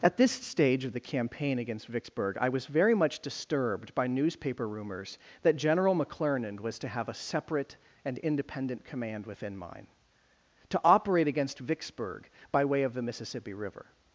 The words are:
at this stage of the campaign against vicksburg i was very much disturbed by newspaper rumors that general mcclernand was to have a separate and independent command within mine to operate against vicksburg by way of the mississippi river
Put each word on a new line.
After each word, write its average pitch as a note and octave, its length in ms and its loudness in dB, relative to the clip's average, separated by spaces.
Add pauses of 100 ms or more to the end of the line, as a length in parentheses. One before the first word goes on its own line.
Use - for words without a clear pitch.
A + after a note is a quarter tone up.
at F#3+ 140 6
this B3 140 6
stage C3 520 2
of B2+ 100 -4
the B2 60 -4
campaign C3 600 -2
against A2+ 280 -6
vicksburg G#2+ 540 -4
i B2+ 80 2
was C3 160 -2
very F3 300 4
much E3 240 2
disturbed B2 760 -2
by B2+ 140 0
newspaper C3 600 0
rumors G#2 520 -8 (240)
that D#3 140 6
general E3+ 380 4
mcclernand C3 640 -2
was A2 200 -6
to C#3+ 80 -8
have A2+ 200 -4
a A2 60 -6
separate - 640 -4 (240)
and B2+ 180 -4
independent C3+ 680 -4
command A2 400 -6
within G2+ 320 -8
mine F2+ 300 -12 (800)
to - 160 0
operate F3+ 440 6
against C#3 320 0
vicksburg A#2+ 680 -4 (240)
by C#3+ 140 4
way C#3 160 2
of C3 100 0
the B2 100 -4
mississippi A2+ 520 -6
river G2 320 -8 (280)